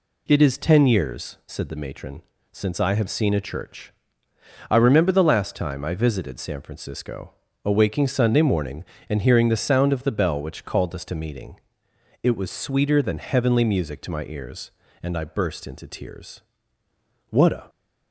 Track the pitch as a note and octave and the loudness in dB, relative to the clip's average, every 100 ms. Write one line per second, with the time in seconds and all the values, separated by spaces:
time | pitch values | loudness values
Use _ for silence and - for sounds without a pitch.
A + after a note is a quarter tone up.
0 | _ _ - D3 C#3+ - - D3+ C#3 A2 | _ _ 0 4 4 4 4 6 8 4
1 | C#2 A#1+ - - - - D#2+ D2+ C#2+ - | 2 -6 -14 -18 -14 -8 -6 -6 -8 -8
2 | C#2+ C2+ _ _ _ - F#2+ F2 F#2 G2+ | -12 -12 _ _ _ -8 -6 -2 0 0
3 | G2 - G#2 G2+ - C#2 G1+ - - _ | -2 0 0 0 -2 -8 -8 -16 -20 _
4 | _ _ _ _ - - - A#2 A#2+ D3 | _ _ _ _ -20 -20 0 4 6 6
5 | F3 F#3+ E3+ A2+ F#2+ - D#2+ C#2 D2 F#2 | 4 4 4 2 0 -4 -4 -4 -4 0
6 | A#2+ G2+ C#2 B1 - C#2+ C2 C#2+ - C2+ | 0 0 -6 -10 -8 -8 -10 -14 -12 -12
7 | - G1+ G1+ _ _ _ G#2 G2+ G#2+ D3 | -10 -12 -14 _ _ _ -2 2 2 2
8 | C#3 - A#2 B2 D#3+ E2 C2+ D2 - - | -2 2 2 4 2 0 -2 -10 -14 -20
9 | _ G#2 A2 A#2+ A#2 A2 - C3 C#3 C3+ | _ 0 4 4 4 0 0 2 2 0
10 | C3+ G#2+ F#2 D2 D2+ - - G#2 F2+ F2 | -2 0 0 0 -6 -10 -4 -2 -2 -6
11 | - D#2+ D#2 C2+ A1 - _ _ _ _ | -8 -6 -6 -8 -14 -18 _ _ _ _
12 | _ _ - G2+ F#2 - - C#3 C#3+ D3 | _ _ -2 0 -4 -6 -4 -2 2 2
13 | A#2+ D2+ - C3 B2 B2 A#2 F#2+ D#2 D2 | 0 -4 0 0 2 2 2 0 -2 -8
14 | - D#2 - D2+ B1 - - _ _ _ | -6 -6 -6 -8 -10 -12 -16 _ _ _
15 | F2 E2+ D#2+ - F2 - - C2+ D2+ - | -6 -4 -4 -2 -4 -4 -14 -14 -14 -14
16 | C2 G1+ - - _ _ _ _ _ _ | -14 -14 -18 -20 _ _ _ _ _ _
17 | _ _ _ A2+ E3 - - _ _ _ | _ _ _ 4 4 2 -12 _ _ _
18 | _ | _